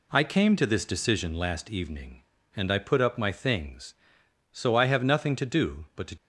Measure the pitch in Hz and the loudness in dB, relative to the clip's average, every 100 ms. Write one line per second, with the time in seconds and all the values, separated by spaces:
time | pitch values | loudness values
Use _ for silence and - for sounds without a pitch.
0 | _ 139 151 190 208 196 123 107 - 92 | _ 0 2 2 4 4 2 2 0 -2
1 | - 101 87 80 87 82 - 101 80 76 | 0 0 -2 -2 -2 -4 -6 -6 -6 -8
2 | 65 64 _ _ _ - 92 101 - 139 | -12 -18 _ _ _ -6 0 0 2 2
3 | 123 117 101 92 135 107 73 67 - _ | 2 0 -4 -2 -2 -2 -4 -14 -18 _
4 | _ _ _ _ _ - 127 113 127 135 | _ _ _ _ _ -4 2 4 4 2
5 | 131 147 151 135 127 165 101 69 78 - | 2 0 0 -2 0 0 0 -4 -14 -12
6 | 95 85 | -12 -10